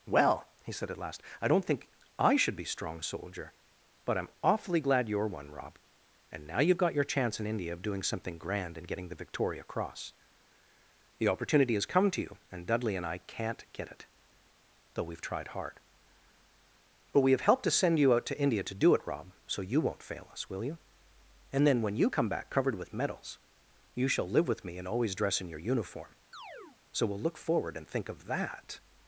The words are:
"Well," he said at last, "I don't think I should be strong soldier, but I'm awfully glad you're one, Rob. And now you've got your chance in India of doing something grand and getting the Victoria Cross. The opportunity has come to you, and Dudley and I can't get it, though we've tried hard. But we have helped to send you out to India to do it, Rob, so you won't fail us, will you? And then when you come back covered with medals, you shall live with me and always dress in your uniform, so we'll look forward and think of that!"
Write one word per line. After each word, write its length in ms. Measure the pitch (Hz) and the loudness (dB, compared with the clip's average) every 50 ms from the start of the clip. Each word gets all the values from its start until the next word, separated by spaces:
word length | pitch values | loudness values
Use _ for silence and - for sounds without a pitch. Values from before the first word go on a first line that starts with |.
| _ | _
"Well," 400 | 107 117 156 269 233 - - - _ _ _ _ | 2 4 4 6 6 2 2 -2 _ _ _ _
he 80 | - | -10
said 180 | - - 110 - | -6 -6 -6 -6
at 80 | - | -6
last, 240 | 87 92 82 - - - - - - | -6 -6 -8 -8 -12 -16 -18 -10 -4
"I 60 | 113 | 2
don't 180 | 117 156 196 - | 2 2 2 4
think 220 | - 143 120 - _ _ _ _ _ _ | 0 -2 -2 -2 _ _ _ _ _ _
I 180 | - 113 170 277 | 2 4 4 4
should 200 | 277 - - 101 | 4 2 0 -2
be 100 | 85 85 | -4 -6
strong 380 | - - - 98 82 82 82 80 | -8 -6 -6 -6 -6 -6 -6 -6
soldier, 500 | - - - - 90 92 90 78 - _ _ _ _ _ _ _ _ _ _ _ | -6 -6 -8 -8 -10 -10 -10 -12 -12 _ _ _ _ _ _ _ _ _ _ _
but 140 | - 110 | 0 0
I'm 140 | 95 87 - - _ | 0 -2 -6 -8 _
awfully 400 | - 160 165 165 - - 175 165 | 2 2 2 2 0 -2 -2 0
glad 300 | 135 139 135 127 120 110 | 2 2 2 2 2 0
you're 180 | 104 101 107 | 0 0 0
one, 240 | 107 95 73 73 71 | -2 -4 -6 -10 -10
Rob. 260 | 76 71 67 73 - - _ _ _ _ _ _ _ _ _ _ | -12 -12 -12 -12 -14 -18 _ _ _ _ _ _ _ _ _ _
And 160 | - 78 73 | -14 -12 -10
now 140 | 76 82 104 | -4 0 2
you've 200 | 147 175 180 170 | 4 4 4 4
got 140 | 185 170 156 | 2 2 2
your 80 | 143 | 0
chance 380 | 139 - - 139 127 117 - - | 0 0 2 0 2 0 0 -2
in 60 | 104 | -2
India 260 | 104 110 107 87 82 | -2 -2 -2 -2 -4
of 100 | 87 87 | -4 -4
doing 200 | 90 107 98 98 | -4 -2 -2 -2
something 360 | 92 - - 92 - 92 85 82 | -2 -2 -4 -2 -4 -8 -8 -6
grand 380 | 85 85 101 101 92 85 80 | -4 -4 -2 -2 -2 -6 -8
and 100 | 80 85 | -10 -6
getting 220 | 85 92 82 90 85 | -6 -6 -6 -6 -8
the 80 | 87 | -8
Victoria 480 | - 87 - - - 117 92 82 71 73 | -10 -10 -10 -2 -2 -2 -2 -2 -6 -10
Cross. 480 | - - 117 98 69 - - - - _ _ _ _ _ _ _ _ _ _ _ _ _ _ _ _ _ _ _ _ _ | -6 -4 -4 -4 -4 -6 -12 -14 -14 _ _ _ _ _ _ _ _ _ _ _ _ _ _ _ _ _ _ _ _ _
The 100 | _ 113 | _ 2
opportunity 480 | 104 92 - 120 - - 143 135 120 117 | 2 2 2 0 2 4 4 4 4 2
has 100 | 101 - | -2 -2
come 260 | - - 180 202 196 | 2 2 4 4 4
to 100 | - - | 2 0
you, 160 | 87 76 - - _ _ | -6 -6 -10 -18 _ _
and 160 | - 87 87 | -12 -10 -2
Dudley 300 | 92 113 120 123 113 98 | 0 0 0 2 0 -2
and 100 | 92 87 | -2 -2
I 140 | 82 85 90 | -4 -6 -6
can't 460 | _ - - - 113 110 113 - - _ | _ -12 -8 -4 -4 -4 -4 -8 -12 _
get 160 | - - 87 - | -8 -8 -8 -8
it, 180 | - _ - _ _ _ _ _ _ _ _ _ _ _ _ _ _ _ _ _ _ | -10 _ -18 _ _ _ _ _ _ _ _ _ _ _ _ _ _ _ _ _ _
though 80 | - | -4
we've 180 | 87 82 82 - | -4 -4 -6 -8
tried 280 | - - 87 82 78 - | -6 -6 -4 -4 -6 -6
hard. 320 | - 98 82 71 - - _ _ _ _ _ _ _ _ _ _ _ _ _ _ _ _ _ _ _ _ _ _ _ _ _ _ | -8 -6 -8 -8 -10 -14 _ _ _ _ _ _ _ _ _ _ _ _ _ _ _ _ _ _ _ _ _ _ _ _ _ _
But 100 | - 143 | 4 6
we 120 | 131 135 | 8 8
have 80 | 131 131 | 6 6
helped 240 | - - 247 262 - | 6 4 4 6 4
to 60 | 175 | 0
send 280 | - - - 170 165 156 | 2 4 4 4 4 6
you 140 | 143 131 | 6 6
out 120 | 120 120 - | 6 4 2
to 140 | - 135 - | -4 -2 2
India 220 | 143 143 120 101 | 2 2 2 2
to 120 | 92 - 98 | -2 -4 -2
do 200 | 98 127 175 151 | 4 6 6 6
it, 100 | - - | 4 2
Rob, 280 | 85 76 73 76 92 - - _ | -4 -6 -6 -8 -14 -18 -20 _
so 140 | - - - | -8 -6 -6
you 200 | 95 92 113 151 | -4 0 0 2
won't 220 | 151 104 78 - | 2 0 -2 -4
fail 260 | - - 82 71 - - | -10 -12 -10 -10 -10 -14
us, 180 | - - - - | -12 -12 -10 -6
will 140 | 95 95 | -6 -4
you? 160 | 110 135 165 160 - - _ _ - - - - - - - - - - | -4 -4 -6 -8 -14 -20 _ _ -20 -20 -20 -20 -20 -20 -20 -20 -14 -4
And 160 | - 135 147 | 2 4 6
then 140 | 147 131 120 | 6 6 4
when 160 | 113 104 101 | 2 0 2
you 120 | 117 170 | 2 2
come 220 | 254 - - 127 104 | 2 2 0 0 0
back 220 | 90 80 - - | -2 -4 -6 0
covered 240 | - 139 131 135 113 | 0 2 2 2 -2
with 180 | 92 87 - - | -2 -8 -8 -4
medals, 460 | 107 135 - - - - - - - _ _ _ _ _ _ _ _ _ _ _ | -4 -4 -4 -4 -8 -12 -16 -16 -16 _ _ _ _ _ _ _ _ _ _ _
you 120 | 127 127 | 0 0
shall 220 | 135 - - 95 90 | 2 2 0 0 2
live 180 | 104 143 175 | 2 2 4
with 160 | 143 110 - - | 4 0 -2 -2
me 140 | 90 87 | -8 -8
and 100 | 90 90 | -6 -6
always 280 | 92 107 120 120 104 95 | -4 0 0 0 0 0
dress 260 | 90 107 98 - - | 0 0 0 0 -2
in 80 | 95 85 | -4 -6
your 100 | 82 76 | -8 -6
uniform, 540 | 82 107 135 123 101 - - 80 - - - _ _ _ - 1077 988 784 640 494 403 320 - _ _ _ | -2 0 0 0 -2 -4 -8 -12 -12 -12 -18 _ _ _ -18 -16 -14 -14 -14 -16 -18 -20 -20 _ _ _
so 160 | - - 123 | -2 -2 -2
we'll 120 | 104 101 101 | -2 -2 -2
look 180 | 117 170 - | -2 -4 -4
forward 380 | - - - 165 165 98 82 78 | -4 -2 0 0 0 0 -2 -6
and 120 | 80 78 | -8 -12
think 200 | - - 120 - | -4 -6 -4 -4
of 180 | - 90 - 82 | -4 -10 -10 -6
that!" 520 | 101 127 175 170 - - - - - - - _ _ _ _ _ | -6 -4 -4 -4 -6 -8 -12 -14 -16 -16 -16 _ _ _ _ _